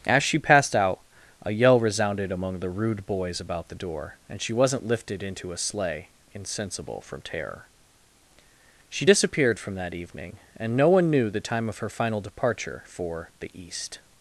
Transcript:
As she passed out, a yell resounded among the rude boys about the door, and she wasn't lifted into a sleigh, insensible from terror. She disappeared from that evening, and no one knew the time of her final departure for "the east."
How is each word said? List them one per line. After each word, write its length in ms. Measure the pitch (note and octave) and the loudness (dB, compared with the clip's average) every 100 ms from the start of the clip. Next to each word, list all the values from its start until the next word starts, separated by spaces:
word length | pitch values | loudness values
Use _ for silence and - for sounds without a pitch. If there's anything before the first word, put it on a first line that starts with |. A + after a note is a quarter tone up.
As 180 | - C3 | 4 2
she 160 | - D#3 | 2 0
passed 360 | - C#3+ - | 6 6 6
out, 240 | A2+ F#2+ - - - - _ | 2 2 0 -10 -20 -20 _
a 80 | - | -4
yell 280 | G#2+ B2 B2 | 6 8 8
resounded 520 | A2+ G2+ G#2 G2+ F#2+ | 4 2 0 0 -4
among 280 | F#2 F#2 F#2 | -2 -4 -4
the 100 | F2+ | -6
rude 360 | F#2 A2+ G#2 | -2 -2 -2
boys 340 | G2 G2 F2+ F2 | -4 -4 -4 -6
about 300 | F#2 E2+ - | -6 -8 -8
the 60 | |
door, 420 | - F2+ D#2 D2 - - | -10 -8 -6 -8 -14 -16
and 120 | G2 | -10
she 120 | - | -4
wasn't 320 | A2+ C3 C3+ A2 | 2 2 2 0
lifted 360 | A#2 - G2 | -2 -2 -8
into 300 | G2 F#2 F2+ | -6 -8 -10
a 60 | E2+ | -6
sleigh, 500 | - G#2 F2+ D2+ - _ _ | -6 -4 -4 -4 -10 _ _
insensible 680 | G2+ F#2+ - G2 - D#2 G#1 - | -14 -10 -8 -8 -8 -10 -10 -10
from 160 | C2+ | -14
terror. 440 | - E2+ A1 G1+ - _ _ _ _ _ _ _ _ _ _ _ _ | -8 -8 -8 -12 -18 _ _ _ _ _ _ _ _ _ _ _ _
She 160 | - | 0
disappeared 560 | C#3+ G3+ F#3+ - B2+ G#2 | 4 6 4 2 2 2
from 160 | - | -4
that 200 | F#2 F2 | -6 -6
evening, 420 | E2+ E2+ - F2 G2 - - | -8 -10 -12 -14 -16 -20 -8
and 180 | A2+ A#2+ | -2 4
no 120 | D3+ | 6
one 220 | F#3 E3+ | 6 6
knew 180 | D3 A2 | 4 2
the 120 | G2+ | -2
time 280 | - A#2 A2+ | -4 -4 -4
of 100 | - | -6
her 100 | G#2+ | -8
final 320 | - A#2 G#2+ | -4 -2 -2
departure 600 | G#2 - B2 A2 - B1+ - | -6 -2 -2 -2 -8 -10 -12
for 420 | - F2 E2 E2 _ | -8 -6 -6 -10 _
"the 100 | - | -14
east." 460 | - F2 - - - _ _ | -12 -14 -12 -12 -14 _ _